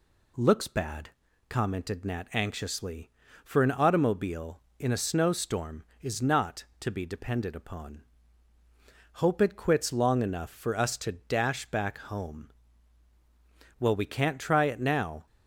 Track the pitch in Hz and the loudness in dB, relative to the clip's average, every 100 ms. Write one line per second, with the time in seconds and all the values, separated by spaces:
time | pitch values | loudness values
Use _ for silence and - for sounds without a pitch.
0 | _ _ _ - 123 220 - - 80 76 | _ _ _ 2 4 4 2 -4 -4 -6
1 | 76 _ _ _ _ 127 104 95 - 92 | -12 _ _ _ _ 0 0 -2 -4 -6
2 | 98 87 90 117 101 - 98 - 95 82 | -4 -6 -4 -2 -2 -4 -8 -6 -8 -10
3 | - _ _ - - 143 131 135 151 175 | -14 _ _ -20 0 4 4 4 4 6
4 | 135 95 98 82 82 82 _ _ 131 117 | 4 2 -4 -6 -10 -14 _ _ -2 -2
5 | - 165 170 170 - 98 80 78 - _ | 0 2 2 0 -2 -4 -4 -12 -16 _
6 | 135 104 127 151 90 - - _ 127 95 | -8 -2 2 2 0 -8 -20 _ -6 -4
7 | 85 98 - 120 98 80 - 87 73 76 | -6 -6 -4 -4 -4 -8 -12 -12 -12 -16
8 | _ _ _ _ _ _ _ _ - - | _ _ _ _ _ _ _ _ -20 -20
9 | - - 170 180 202 - - 151 - 120 | -20 0 0 4 2 2 2 2 2 2
10 | 123 127 104 87 82 - 117 104 120 - | 4 4 2 -2 -6 -6 -4 0 0 -2
11 | - 87 _ 113 120 135 - 110 101 - | -6 -8 _ 0 0 -2 -4 -2 -2 -6
12 | - 104 85 78 76 _ _ _ _ _ | -8 -6 -6 -10 -16 _ _ _ _ _
13 | _ _ _ _ _ _ - _ 120 104 | _ _ _ _ _ _ -20 _ 2 2
14 | 104 - 143 131 - 156 147 113 127 147 | 0 0 0 -2 2 4 4 0 0 0
15 | 90 78 - _ | -2 -6 -16 _